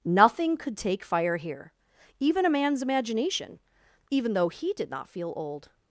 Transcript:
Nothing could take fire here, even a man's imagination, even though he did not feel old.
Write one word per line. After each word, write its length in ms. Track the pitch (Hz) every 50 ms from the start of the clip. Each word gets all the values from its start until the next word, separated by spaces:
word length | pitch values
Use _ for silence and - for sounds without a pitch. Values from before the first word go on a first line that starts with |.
| _
Nothing 520 | 170 175 190 208 233 - - 339 320 330
could 200 | 302 - 285 214
take 260 | - - 208 185 190 -
fire 340 | - 180 170 170 175 170
here, 360 | 170 147 170 135 135 - - _ _ _ _ _ _ - - _ _
even 260 | 269 294 320 381 370
a 40 | 349
man's 320 | 294 277 285 285 294 254
imagination, 760 | 262 254 269 262 247 233 226 220 262 370 381 - - - - - _ _ _ _ _ _ _ _ _ _
even 240 | 285 269 233 233 208
though 160 | 185 175 175
he 240 | - - 311 359 415
did 160 | - - -
not 200 | 131 135 131 -
feel 240 | - 185 170 170 -
old. 340 | - 156 147 147 147 - - _ _ _ _